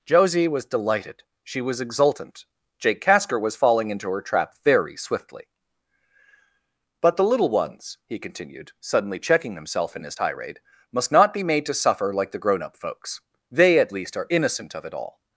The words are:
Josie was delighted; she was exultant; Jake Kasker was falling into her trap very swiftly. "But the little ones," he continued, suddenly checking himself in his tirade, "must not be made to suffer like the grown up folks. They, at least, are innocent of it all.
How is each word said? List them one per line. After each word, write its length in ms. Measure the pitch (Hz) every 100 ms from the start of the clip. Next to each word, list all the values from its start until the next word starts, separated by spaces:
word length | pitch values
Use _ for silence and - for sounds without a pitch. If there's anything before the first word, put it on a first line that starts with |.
Josie 420 | - 165 190 175 170
was 180 | 139
delighted; 560 | - 120 107 107 90 - _ _
she 180 | - 131
was 180 | 123 123
exultant; 680 | 120 117 143 - - - - _ _ _
Jake 220 | 117 104
Kasker 380 | - 202 202 117
was 160 | 110
falling 360 | - 123 113 110
into 180 | 101 98
her 120 | 95
trap 340 | - 95 80 _
very 340 | 147 123 76 76
swiftly. 460 | - 107 _ 67 - _ _ _ _ _ _ _ _ _ _ _ _ _ _ _
"But 160 | 170 165
the 60 |
little 260 | 202 247 165
ones," 500 | 104 78 - - - _
he 100 | 107
continued, 540 | 92 - 78 67 - _
suddenly 400 | - 123 101 92
checking 340 | - 165 131
himself 420 | 85 78 101 85
in 80 | -
his 120 | 76
tirade, 480 | - 87 69 62 - _ _ _
"must 180 | 120 -
not 240 | 156 202
be 80 | 208
made 240 | 180 151 147
to 80 |
suffer 400 | 135 127 104 101
like 160 | 98 95
the 80 | -
grown 240 | 104 95
up 140 | 78 _
folks. 460 | 82 - - - _ _ _
They, 300 | 127 180 165
at 100 | 127
least, 260 | 98 90 98
are 120 | -
innocent 420 | 170 139 - 80 80
of 80 |
it 100 | 80
all. 260 | 73 53 _ _